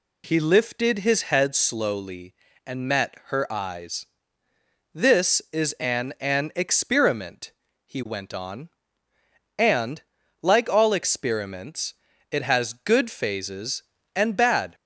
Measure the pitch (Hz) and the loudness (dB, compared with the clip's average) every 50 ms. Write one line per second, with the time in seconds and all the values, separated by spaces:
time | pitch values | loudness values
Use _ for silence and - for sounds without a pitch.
0 | _ _ _ _ - - 165 165 156 156 175 214 226 - - - 233 233 240 208 | _ _ _ _ -4 0 0 2 4 6 6 6 4 2 -4 -2 0 0 0 2
1 | 175 226 226 - - - 151 135 139 139 143 - - - 123 110 110 104 104 101 | 2 2 2 2 0 2 2 2 2 2 0 -2 -2 -2 -2 -2 -2 -2 -2 -2
2 | 98 95 92 90 90 92 _ _ _ _ _ _ _ - 127 131 127 131 139 139 | -4 -8 -10 -12 -12 -16 _ _ _ _ _ _ _ -10 -8 -6 -2 0 0 0
3 | 120 - - - _ - 139 135 139 - 110 104 98 92 90 87 87 85 - - | 0 -2 -4 -20 _ -4 -2 -2 -2 -2 -4 -6 -6 -6 -8 -10 -10 -10 -10 -10
4 | - _ _ _ _ _ _ _ _ _ _ _ _ _ _ _ _ _ _ 156 | -12 _ _ _ _ _ _ _ _ _ _ _ _ _ _ _ _ _ _ 0
5 | 190 262 175 180 185 - - - - _ - 160 156 147 - - - 127 123 120 | 4 6 6 6 4 2 0 -2 -2 _ -2 -2 -2 -2 -2 -4 -2 -2 0 -2
6 | 123 131 135 _ 131 139 139 139 147 147 - 170 180 - - - - _ 247 285 | -2 -4 -8 _ -4 -2 0 0 -2 -2 -4 -4 -2 0 -2 -2 0 _ 2 4
7 | 277 185 123 107 95 87 104 _ - - _ _ _ _ _ _ _ _ - 135 | 4 4 2 0 -6 -10 -12 _ -20 -20 _ _ _ _ _ _ _ _ -8 -8
8 | 123 113 110 101 98 - - 95 92 92 98 117 156 170 _ _ _ _ _ _ | -6 -6 -6 -8 -8 -8 -8 -8 -8 -8 -10 -12 -14 -16 _ _ _ _ _ _
9 | _ _ _ _ _ _ _ _ _ _ _ - 220 226 160 123 113 117 147 - | _ _ _ _ _ _ _ _ _ _ _ 0 2 2 2 2 -2 -4 -8 -12
10 | _ _ _ _ _ _ _ _ - 170 202 233 233 - 175 214 220 220 208 175 | _ _ _ _ _ _ _ _ 2 4 4 4 4 2 4 4 4 4 2 0
11 | - - - - - 123 113 107 101 98 95 90 95 139 165 - - - - _ | 0 -2 -4 -2 -2 -2 -2 -2 -2 -6 -8 -10 -12 -12 -10 -10 -10 -10 -10 _
12 | _ _ _ _ _ _ - 147 127 123 135 123 120 113 117 _ _ - 220 262 | _ _ _ _ _ _ -4 -4 2 2 2 2 2 -2 -8 _ _ 2 2 2
13 | 254 226 - - 127 107 101 98 95 95 98 95 107 131 - - _ _ _ _ | 2 0 -4 -4 -4 -2 -2 -4 -6 -8 -10 -8 -8 -8 -8 -10 _ _ _ _
14 | _ _ _ 185 214 226 202 180 233 247 208 127 95 87 - _ _ | _ _ _ -2 0 0 2 2 2 2 2 0 -2 -4 -10 _ _